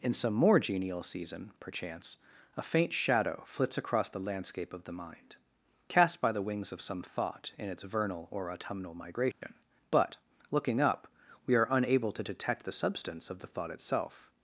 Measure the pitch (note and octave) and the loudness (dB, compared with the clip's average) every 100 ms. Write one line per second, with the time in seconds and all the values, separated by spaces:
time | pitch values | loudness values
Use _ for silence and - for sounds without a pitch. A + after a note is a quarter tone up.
0 | B2+ A2+ A#2 G#2+ F3+ F#3 - F#2 F#2 F2 | 0 0 0 4 6 6 4 -2 -2 -4
1 | - - E2+ E2+ F#2 - - - F2+ E2 | -4 -6 -6 -8 -12 -12 -10 -8 -8 -8
2 | - - - - _ - - E3 E3+ - | -8 -8 -10 -20 _ -8 0 2 2 0
3 | - A#2+ F#2 D#2+ - - C3 - - A2+ | 4 4 4 -2 -10 -2 0 0 0 0
4 | G2+ G2 F#2+ G2 F#2 - E2+ F2+ F2 F2 | 0 -4 -4 -4 -6 -6 -8 -8 -10 -10
5 | E2+ E2 _ - _ _ _ _ _ F3+ | -12 -16 _ -20 _ _ _ _ _ 6
6 | E3+ - A#2+ G#2+ G2 G#2 G2 F#2 - F#2 | 6 4 2 2 -2 -2 -4 0 0 0
7 | - - G2 - - - G2+ F2 G2 A2 | -4 -2 -2 -4 -14 -8 -8 -6 -4 -2
8 | G#2 F2 E2+ G2+ F2+ F2 - G2+ F2+ E2+ | 0 -2 -6 -6 -6 -6 -6 -6 -6 -10
9 | E2+ G2 B2+ - - - _ _ _ D3+ | -8 0 -2 -2 -16 -16 _ _ _ 4
10 | - - _ _ - D3 C#3 A#2 C#3+ F#2 | 4 -2 _ _ -2 0 2 2 2 2
11 | - _ - - - A#2+ A2+ C3 A#2+ B2+ | -8 _ -20 -12 2 4 6 2 4 4
12 | A2+ G2 G2+ F#2+ - A#2 - - - - | 2 -4 -6 -4 -2 -2 -4 -2 -2 -2
13 | - E2 - F2+ - - E2 E2 - B2 | -8 -8 -8 -10 -8 -8 -8 -6 -2 -2
14 | E2+ - - _ | -2 -10 -20 _